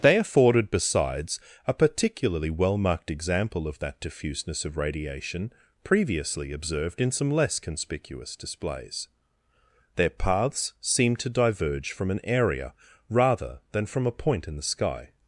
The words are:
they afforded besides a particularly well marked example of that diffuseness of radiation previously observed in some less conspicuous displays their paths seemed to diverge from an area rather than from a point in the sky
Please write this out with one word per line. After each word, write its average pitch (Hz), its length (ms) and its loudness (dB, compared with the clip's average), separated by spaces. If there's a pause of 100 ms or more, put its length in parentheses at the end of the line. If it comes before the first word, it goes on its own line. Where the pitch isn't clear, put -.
they 156 160 8
afforded 120 540 6
besides 76 680 0 (280)
a 131 60 0
particularly 101 760 2
well 90 280 2
marked 90 340 0
example 87 580 -2
of 73 120 -8
that 71 200 -8
diffuseness - 640 -8
of 76 140 -6
radiation 76 760 -6 (300)
previously 78 680 0
observed 80 480 -4
in 127 100 2
some 139 200 -2
less 147 280 0
conspicuous 76 760 -10
displays - 720 -10 (880)
their 85 140 4
paths 101 720 0
seemed 120 400 2
to - 80 -6
diverge 101 640 0
from 95 200 -4
an 98 120 -2
area 92 500 0 (360)
rather 110 500 0 (140)
than 104 140 0
from 127 200 -2
a 120 60 0
point 117 340 -2
in 78 100 -8
the 71 60 -8
sky 64 480 -4 (160)